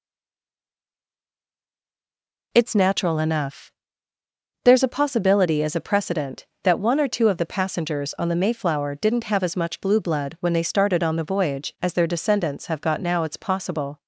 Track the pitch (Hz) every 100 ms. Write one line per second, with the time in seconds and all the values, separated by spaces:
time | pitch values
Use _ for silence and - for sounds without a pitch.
0 | _ _ _ _ _ _ _ _ _ _
1 | _ _ _ _ _ _ _ _ _ _
2 | _ _ _ _ _ 240 233 208 185 196
3 | 180 156 156 160 139 - - _ _ _
4 | _ _ _ _ _ _ 240 247 254 -
5 | 294 233 190 202 175 151 151 160 - 208
6 | - 160 139 - - _ 190 165 208 285
7 | 285 - 226 175 170 - 190 - 156 147
8 | 143 - 170 170 196 240 180 151 143 143
9 | 214 240 220 202 180 180 170 - 190 214
10 | 175 151 139 170 175 170 170 208 202 175
11 | 165 160 156 202 165 139 - _ 180 -
12 | 165 170 - 208 165 139 - 156 160 151
13 | 175 175 160 - - 190 - 156 139 147